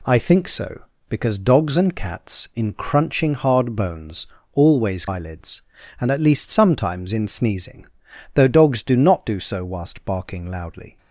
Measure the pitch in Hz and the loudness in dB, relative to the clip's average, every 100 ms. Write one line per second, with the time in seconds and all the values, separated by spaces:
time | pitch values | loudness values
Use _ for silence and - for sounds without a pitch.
0 | - 123 - 185 175 - 92 - - _ | 2 0 4 2 4 -6 -8 -10 -20 _
1 | _ - 117 101 98 131 156 143 185 - | _ -4 -4 -2 4 4 4 0 0 -2
2 | 92 87 - - - - 110 - - 147 | -6 -8 -6 -6 -6 -6 -6 -6 -2 0
3 | 160 - 156 143 131 127 120 110 95 82 | 0 -2 -2 0 2 2 0 -4 -4 -6
4 | 78 78 - - _ - 151 143 107 92 | -12 -12 -12 -20 _ 2 4 4 0 -2
5 | - 92 80 78 - - _ _ - - | -4 -6 -8 -10 -8 -8 _ _ -20 -6
6 | 123 139 151 143 - - 208 147 95 90 | -2 2 2 2 0 2 4 4 -2 -4
7 | 92 110 107 - 117 95 - - - _ | -4 -4 -2 -2 -2 -2 -6 -10 -20 _
8 | _ - - - 131 151 156 120 - 127 | _ -20 -2 2 6 6 4 2 0 4
9 | 151 180 - 98 - 98 92 92 - - | 4 4 0 -6 -4 -6 -6 -8 -10 -10
10 | - 95 - 90 87 90 85 76 - _ | -6 -6 -6 -10 -8 -8 -10 -14 -20 _
11 | _ | _